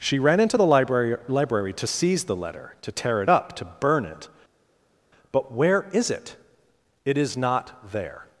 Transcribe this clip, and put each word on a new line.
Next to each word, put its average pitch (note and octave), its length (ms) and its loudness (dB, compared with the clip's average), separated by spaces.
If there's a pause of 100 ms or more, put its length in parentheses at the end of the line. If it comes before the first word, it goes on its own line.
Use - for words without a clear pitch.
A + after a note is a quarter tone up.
She - 160 0
ran D3+ 220 4
into A3 180 2
the G#3+ 100 4
library C3 520 4 (100)
library A#2+ 460 0
to - 120 -8
seize F3 420 0
the G2 120 -2
letter, E2 460 -10
to - 80 -8
tear A2 320 -2
it G2 80 2
up, - 260 2
to - 100 -10
burn C#3+ 380 0
it, D#2 240 -12 (1040)
but C3 200 -2
where E3 400 2
is A#3 200 0
it? - 240 -8 (680)
It C#3 140 0
is C#3+ 180 0
not B2+ 560 -4
there! F#2+ 360 -8 (140)